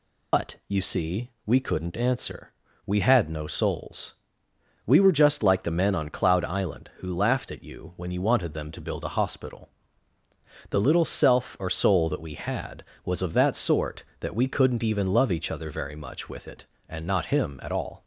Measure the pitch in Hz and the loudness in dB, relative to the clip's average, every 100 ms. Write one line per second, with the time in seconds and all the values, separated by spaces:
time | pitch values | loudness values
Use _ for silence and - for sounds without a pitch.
0 | _ _ _ 151 - - _ 98 - 95 | _ _ _ -2 -2 -14 _ 0 0 0
1 | 80 95 123 _ - 127 - 82 85 - | -2 -4 -6 _ 2 2 2 -2 -2 -2
2 | 123 123 - - - _ _ _ - 104 | 0 0 -4 -8 -14 _ _ _ 0 2
3 | 98 131 78 80 78 - 107 87 - - | 4 4 2 -4 -4 0 0 -2 -8 -10
4 | - _ _ _ _ _ _ _ - 151 | -12 _ _ _ _ _ _ _ 2 6
5 | 196 143 147 - 101 95 - 82 101 92 | 6 6 4 4 2 2 0 0 2 0
6 | 76 - 95 90 80 95 87 67 - - | -4 0 2 2 0 -4 -4 -6 -16 -10
7 | 92 90 107 131 - 85 76 62 69 87 | -6 0 0 0 -4 -12 -10 -12 -14 -10
8 | 90 90 98 117 85 78 76 80 78 78 | -6 -2 0 0 0 -6 -8 -8 -6 -6
9 | 78 - 98 - - - - _ _ _ | -4 -2 -2 -4 -10 -12 -18 _ _ _
10 | _ _ _ _ _ - - 101 107 - | _ _ _ _ _ -20 -2 0 4 4
11 | 101 - 139 123 - - 92 - 110 95 | 4 6 6 4 0 -8 -4 2 4 4
12 | 82 78 80 76 - 85 - 80 - - | 2 -2 -6 -8 -6 -6 -8 -14 -18 -10
13 | - 90 87 104 143 - - 127 73 - | -4 -2 0 2 2 2 2 2 0 -6
14 | - _ 85 107 131 - 127 117 113 101 | -20 _ -6 -2 -2 2 2 2 0 0
15 | 95 107 127 82 - 76 80 78 69 76 | 2 2 2 0 -2 -6 -6 -6 -6 -8
16 | 67 - - 65 - - - _ _ 80 | -10 -12 -10 -10 -12 -16 -20 _ _ -8
17 | 80 95 - 147 85 69 80 92 - - | -2 -2 0 0 0 -6 -4 -4 -4 -10